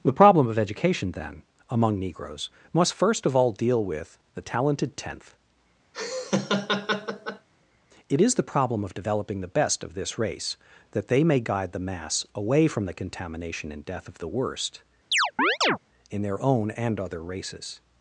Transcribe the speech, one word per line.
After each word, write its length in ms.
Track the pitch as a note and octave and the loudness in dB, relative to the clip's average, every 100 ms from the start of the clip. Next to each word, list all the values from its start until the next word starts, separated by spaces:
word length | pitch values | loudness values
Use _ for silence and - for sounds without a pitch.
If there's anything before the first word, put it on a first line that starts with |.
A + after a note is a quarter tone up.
The 100 | D#3+ | 2
problem 340 | B2+ G3+ F3+ A#2+ | 10 10 10 4
of 100 | A2 | 2
education, 540 | G2+ G#2 F3 F3+ F#2 | 0 0 0 0 -2
then, 320 | E2 D2+ D#2 _ _ _ | -4 -10 -12 _ _ _
among 300 | A#2 A2+ G2+ | 2 2 2
Negroes 500 | F#2 D#2+ D2+ D2+ - _ - | -4 -8 -12 -10 -12 _ -2
must 220 | D#3+ F3 | 2 2
first 320 | - G3 A3 D#3 | 2 0 2 2
of 80 | |
all 160 | C3 B2+ | 4 2
deal 320 | G#2 A#2 A#2+ | 2 0 2
with 320 | G2 D2+ E2 - _ | 0 -4 -8 -18 _
the 80 | - | -14
Talented 560 | - A#2+ C#3+ C#3+ C#3 - | -6 -2 0 0 -4 -6
Tenth; 380 | - C#2 - _ _ _ _ _ _ - A4+ - - G3+ - G3+ - G3+ - G#3 - G#3 A3 - _ _ _ _ _ - _ | -12 -12 -18 _ _ _ _ _ _ -12 -8 -8 -2 -2 0 -4 -2 -4 -2 -4 -4 -10 -12 -14 _ _ _ _ _ -20 _
it 120 | C#3 | 4
is 140 | A#3 | 4
the 140 | - - | 4 0
problem 360 | D3 B2+ A2+ | 0 2 0
of 100 | G2+ | -2
developing 460 | F#2+ G2 G#2 G2+ G2 | -4 -2 -2 -2 -6
the 180 | F2+ - | -2 0
Best 240 | C#3 - | 2 -2
of 100 | F2+ | -6
this 240 | F2+ E2+ - | -8 -6 -2
race 380 | G#2+ - - - _ - _ | -4 -4 -8 -10 _ -20 _
that 160 | A2+ - | -6 2
they 160 | B2 | 4
may 160 | E3 C#3 | 6 4
guide 320 | A2+ G2 F#2+ | 2 -2 -2
the 100 | F2+ | -4
Mass 420 | F#2 F2+ D#2 - - - | -6 -6 -4 -6 -6 -6
away 320 | G#2 C#3+ D#3+ | 2 4 4
from 160 | - | 2
the 80 | F#2+ | -4
contamination 800 | - F#2 - F2 E2 E2+ - D#2 | -4 -8 -8 -10 -8 -8 -8 -10
and 120 | D2 | -10
death 220 | D2 F2+ - | -10 -10 -12
of 120 | - | -12
the 100 | E2+ | -6
Worst, 540 | G#2+ G#2+ C#2 - - _ _ _ - - - - C5+ - B3+ _ _ _ | -4 -4 -4 -8 -10 _ _ _ -2 -2 0 0 2 -2 -2 _ _ _
in 120 | G2+ | -6
their 200 | G2+ G2 | -4 0
own 300 | C3 B2+ G#2 | 2 2 0
and 260 | G#2+ A#2+ G2+ | -2 -4 -2
other 240 | F#2 F2 | -4 -8
races. 600 | E2+ F#2 - - - - _ _ | -8 -10 -10 -12 -14 -16 _ _